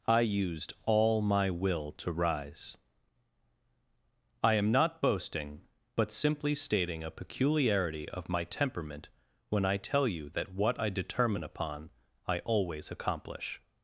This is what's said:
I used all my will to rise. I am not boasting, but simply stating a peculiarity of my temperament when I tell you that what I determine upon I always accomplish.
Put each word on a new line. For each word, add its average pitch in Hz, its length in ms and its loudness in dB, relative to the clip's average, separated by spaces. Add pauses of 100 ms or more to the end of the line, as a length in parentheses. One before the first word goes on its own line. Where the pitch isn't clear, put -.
I 117 140 6
used 98 520 0 (120)
all 110 360 4
my 101 280 4
will 87 440 0
to - 180 -6
rise. 78 680 -2 (1700)
I 110 120 4
am 104 160 2
not 143 300 2
boasting, 78 600 -2 (340)
but 107 160 2
simply 147 440 0
stating 85 480 -2
a 80 80 -4
peculiarity 101 960 0
of - 200 -8
my 87 140 0
temperament 73 680 -4 (400)
when 101 160 2
I 98 120 2
tell 139 300 0
you 78 220 -4
that 85 240 -6
what 107 280 0
I 110 100 -2
determine 104 540 0
upon 78 460 -8 (360)
I 90 140 -2
always 87 520 -2
accomplish. - 680 -6 (240)